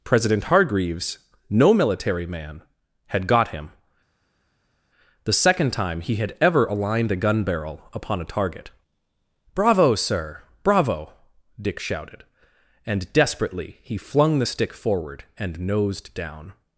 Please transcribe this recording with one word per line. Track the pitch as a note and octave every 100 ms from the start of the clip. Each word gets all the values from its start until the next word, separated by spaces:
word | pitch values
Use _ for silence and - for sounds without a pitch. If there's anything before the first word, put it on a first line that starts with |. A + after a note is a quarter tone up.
President | - A#2+ G#2+ G#2+
Hargreaves, | - F3+ F3 G2 F2 E2+ - - _ _ _
"no | G#2 D#3
military | A3 C3 F#2 - F2
man," | F2 F2 D2+ D2+ _ _ _ _ _
had | G2 F#2
got | A#2+ A#2
him, | D#2 D2+ _ _ _ _ _ _ _ _ _ _ _ _ _ _ _
the | -
second | G#2 F#3 F3+ C#3
time | - F#2 E2
he | E2 G#2+
had | G#2+ -
ever | E3+ E3
aligned | A2+ G#2 G2+ A2+ A2+
a | F#2
gun | G#2+ A2
barrel | G2 E2 D#2 D2 -
upon | - - G2+
a | D#2+
target. | - F#2+ - - _ _ _ _ _ _ _ _
"Bravo, | - A3 G3 D3+
sir, | G#2+ - F#2+ D#2 D2+ _ _
bravo!" | F#3+ G3+ C3+ D#2+ D2+ _ _ _ _ -
Dick | G#2 -
shouted. | - D#2+ D2+ - - _ _ _ _ _ -
And | G2+ F2+
desperately | D3 D3 - G#2+ F2+ D#2+ -
he | - G#2
flung | - C#3 D#3 D3+
the |
stick | A#2 - G#2+
forward | - A2+ F#2+ D#2 C#2 - -
and | G2 F2
nosed | F2+ G#2 G2+ F#2+ -
down. | - D#2+ D2+ E2+ - _